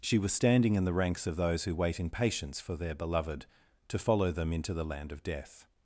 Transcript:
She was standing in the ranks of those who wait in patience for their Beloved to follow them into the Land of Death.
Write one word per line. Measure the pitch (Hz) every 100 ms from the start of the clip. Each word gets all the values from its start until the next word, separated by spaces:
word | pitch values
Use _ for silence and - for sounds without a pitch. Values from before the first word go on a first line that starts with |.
She | - 113
was | 98
standing | - 120 123 117
in | 101
the | 92
ranks | 87 90 87 -
of |
those | 80 85 85
who | 101
wait | 82 85 82
in | 85
patience | - 120 - 71 -
for | -
their | 82 85
Beloved | 76 82 85 78 71 - _ _ _ -
to | 104
follow | - 107 90
them | 82 80
into | 82 78
the | 82
Land | 80 73 76
of | 76
Death. | - 73 - - - _